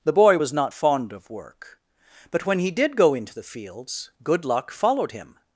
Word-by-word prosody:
The 155 - +1
boy 205 -4 +7
was 150 -5 -2
not 145 -2 -2
fond 140 -8 0
of 100 -3 -18
work, - - -17 0.5
but 170 - -3
when 195 -1 +1
he 185 +1 -1
did 280 - 0
go 145 - +6
into 110 -5 -9
the - - -13
fields, 120 +3 -11
Good 160 +1 -1
Luck 125 0 -2
followed 255 +5 -1
him. - - -16
150 Hz, 205 wpm, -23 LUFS, 125-190 Hz, 0.5 s, boy